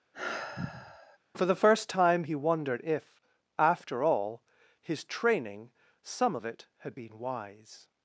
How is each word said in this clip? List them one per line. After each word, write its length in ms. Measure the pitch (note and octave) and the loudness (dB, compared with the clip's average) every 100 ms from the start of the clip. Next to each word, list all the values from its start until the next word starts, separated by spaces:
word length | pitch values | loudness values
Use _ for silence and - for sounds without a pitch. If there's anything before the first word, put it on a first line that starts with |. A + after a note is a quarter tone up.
| _ - G#1+ G1+ - - - - - - - _ _ - | _ -8 -6 -6 -8 -8 -10 -10 -18 -20 -20 _ _ -2
For 80 | |
the 100 | F#3 | 0
first 360 | F#3 G#3+ A3 - | 6 6 6 2
time 340 | F#3 F3 F3 | 4 4 4
he 140 | D3+ D3+ | 0 -2
wondered 440 | D3+ E3 C#3 A#2+ | 0 0 0 -4
if, 340 | D#3+ D3+ - _ _ _ _ - | -2 -2 -4 _ _ _ _ 2
after 460 | D#3 E3+ - B2 | 4 2 -4 0
all, 360 | D3+ B2 G2+ A#2 _ _ _ _ | 2 2 0 -8 _ _ _ _
his 220 | - D3 | -8 -8
training 680 | - - A#3 G#3 A2 G2+ A#2 _ _ _ | -6 -2 0 0 -2 -12 -16 _ _ _
some 360 | - - B3 | -16 -2 0
of 100 | C#3+ | 0
it 220 | A2 A2+ - _ | -6 -10 -20 _
had 140 | D3 | -12
been 280 | A#2 A2+ A2 | -12 -16 -10
wise. 680 | B2+ B2 G2+ G#2 A2 - - _ | -6 -6 -8 -16 -20 -20 -20 _